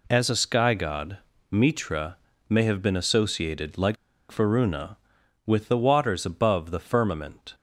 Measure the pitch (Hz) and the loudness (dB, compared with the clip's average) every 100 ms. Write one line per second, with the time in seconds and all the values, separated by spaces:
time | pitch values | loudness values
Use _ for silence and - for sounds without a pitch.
0 | - 123 123 117 - 120 120 104 80 73 | 2 0 2 -2 0 2 2 2 -2 -6
1 | 76 98 _ _ _ 98 139 156 - 80 | -8 -12 _ _ _ 2 2 0 -6 -6
2 | 78 - _ _ _ 110 113 98 101 92 | -6 -12 _ _ _ 2 2 0 0 0
3 | - 113 107 - 80 78 78 - 95 107 | 0 0 0 -2 -4 -4 -8 -2 -2 -2
4 | _ _ - - 104 117 117 76 80 110 | _ _ -12 -2 0 2 0 -2 -8 -16
5 | _ _ _ _ - 107 - 123 123 143 | _ _ _ _ 0 0 2 2 4 2
6 | 131 90 92 82 113 95 82 82 - 120 | 2 -4 -6 0 0 0 -2 -8 -2 0
7 | 110 78 73 - - - | 0 -2 -8 -16 -20 -20